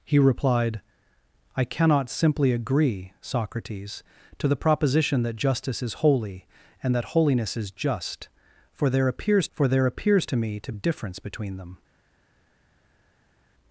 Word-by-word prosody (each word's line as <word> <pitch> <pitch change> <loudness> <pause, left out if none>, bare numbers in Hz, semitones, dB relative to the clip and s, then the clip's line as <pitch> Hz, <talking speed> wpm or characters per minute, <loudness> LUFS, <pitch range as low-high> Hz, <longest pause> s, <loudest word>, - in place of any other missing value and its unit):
He 145 - +4
replied, 120 -5 +3 0.7
I 130 - +1
cannot 145 -1 +2
simply 145 -3 +2
agree, 120 -6 0
Socrates, 110 -4 -6 0.4
to - - +1
the 145 - +3
proposition 150 -2 +2
that 115 -1 -3
justice 130 +1 -1
is 120 - -4
holy 110 - +1 0.4
and 125 -1 +1
that 120 - -1
holiness 140 -9 +2
is 105 -5 -5
just, - - -4 0.5
for 145 - +1
there 130 0 +2
appears 195 +7 +2
for 145 -4 +2
there 130 0 +3
appears 195 - +2
to 130 - -2
me 110 -2 -2
to 130 - -8
a - - -7
difference 105 - -4
between 100 -2 -8
them. 90 -1 -13
125 Hz, 140 wpm, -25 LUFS, 110-145 Hz, 0.7 s, He